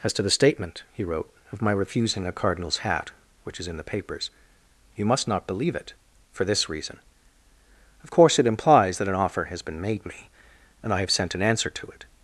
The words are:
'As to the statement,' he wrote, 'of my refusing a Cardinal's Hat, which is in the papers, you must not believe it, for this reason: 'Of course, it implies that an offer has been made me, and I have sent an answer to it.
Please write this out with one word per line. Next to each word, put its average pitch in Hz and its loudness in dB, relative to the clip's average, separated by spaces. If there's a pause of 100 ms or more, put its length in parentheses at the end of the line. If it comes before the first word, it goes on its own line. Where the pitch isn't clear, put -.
'As 107 0
to - -2
the 98 0
statement,' 107 2
he - -6
wrote, 82 -4 (200)
'of 98 -8
my 104 2
refusing 101 -2
a 90 -4
Cardinal's 87 -2
Hat, 92 -4 (320)
which - -12
is - -8
in 85 -8
the 80 -12
papers, - -8 (640)
you 104 -4
must 123 0
not 98 -2
believe 110 -4
it, - -10 (380)
for 95 -2
this 101 -2
reason: 78 -10 (1000)
'Of - -20
course, 160 8
it 123 4
implies 110 6
that 98 -2
an 95 0
offer 92 0
has 87 -10
been 80 -10
made 104 -4
me, - -16 (520)
and 107 -2
I 92 0
have 92 -2
sent 92 -2
an 90 -2
answer 110 0
to - -12
it. - -20 (180)